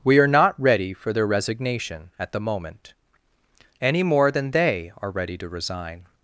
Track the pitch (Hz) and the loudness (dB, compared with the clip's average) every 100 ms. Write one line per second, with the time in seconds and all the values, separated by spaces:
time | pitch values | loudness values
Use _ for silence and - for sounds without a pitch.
0 | 131 139 143 143 185 - 131 107 92 95 | 6 6 6 4 4 2 2 2 0 -6
1 | 113 110 104 104 104 113 127 120 - 80 | -4 -2 0 0 -2 -6 -6 -6 -8 -12
2 | 87 - 92 107 107 104 82 104 - _ | -14 -10 -8 -6 -6 -6 -8 -16 -20 _
3 | _ _ _ _ _ _ _ _ 127 165 | _ _ _ _ _ _ _ _ -2 0
4 | 185 143 139 139 139 160 170 92 85 - | 2 4 4 2 -2 0 0 -2 -8 -10
5 | 98 95 90 90 87 87 - 90 85 85 | -8 -6 -6 -8 -8 -8 -8 -8 -10 -14
6 | 87 _ | -20 _